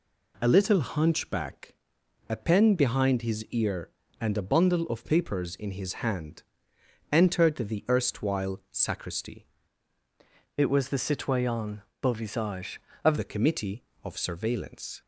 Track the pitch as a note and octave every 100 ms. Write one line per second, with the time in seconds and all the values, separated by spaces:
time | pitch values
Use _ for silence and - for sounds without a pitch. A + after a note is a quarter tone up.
0 | _ _ _ - A#2+ D#3+ G3+ G3 B2 D3+
1 | D#3+ D#3+ - F2+ C#2+ - - _ _ _
2 | _ _ - A2+ - F#3 A3 F#3 C3 B2+
3 | C3 B2+ A#2 G#2+ A2 A#2 G#2+ F#2 E2 _
4 | _ _ A2 G#2 F#2+ C#3+ F3+ F3 E3 A2+
5 | - E3 F3 F#2+ F2 - G#2 F#2+ F#2+ -
6 | A#2+ F#2+ D#2 - _ _ _ _ _ _
7 | _ D3+ F3+ - E3 D#3 G#2 G#2+ - B2
8 | - - G2+ G2 G2 F#2+ _ - - F#2
9 | - - - G#2 _ _ _ _ _ _
10 | _ _ _ _ _ - D3 C#3 B2+ C3+
11 | - C#3+ - B2+ B2 A#2 G#2+ G#2 _ _
12 | C3 A2+ A2 A#2+ G#2+ F#2 F2+ - _ -
13 | D#3 D3+ G2+ G#2 C3 E3 G2 G#2 _ _
14 | F#2+ - - E2+ G#2+ A#2+ D2 - - -